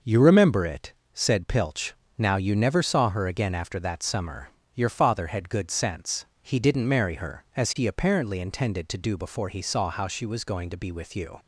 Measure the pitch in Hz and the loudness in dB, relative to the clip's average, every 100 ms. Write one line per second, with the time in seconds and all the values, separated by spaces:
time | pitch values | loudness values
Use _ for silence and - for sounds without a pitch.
0 | 120 113 147 196 196 101 85 76 - _ | 4 8 10 10 8 4 -2 -6 -14 _
1 | _ - - 104 85 123 80 - - - | _ -4 0 0 2 0 0 -4 -8 -10
2 | _ - 107 95 95 104 120 170 160 160 | _ -2 0 2 2 2 2 2 2 2
3 | 120 101 92 90 101 90 85 95 87 85 | 2 0 -2 -2 -2 -2 -6 -6 -6 -6
4 | - 107 85 65 - _ _ - 120 - | -4 -4 -4 -10 -16 _ _ -2 -2 4
5 | 143 107 85 104 87 107 90 - 110 90 | 2 4 -2 -6 -4 -4 -2 -2 -2 -4
6 | - - - _ - 131 131 139 120 135 | -6 -6 -8 _ -4 2 2 2 0 0
7 | 95 76 80 - _ - 120 - 113 - | 0 -4 -8 -10 _ -4 -2 0 -2 0
8 | 180 196 113 92 90 - 123 90 82 95 | 0 0 0 -4 -4 -2 -2 -2 -6 -4
9 | 110 92 - - 95 98 - 120 90 95 | -4 -4 -4 -6 -6 -6 -4 -2 -2 -2
10 | 95 - 110 117 - 92 87 85 98 85 | -6 -4 -6 -6 -4 -4 -6 -6 -8 -8
11 | 82 104 82 - | -8 -8 -8 -10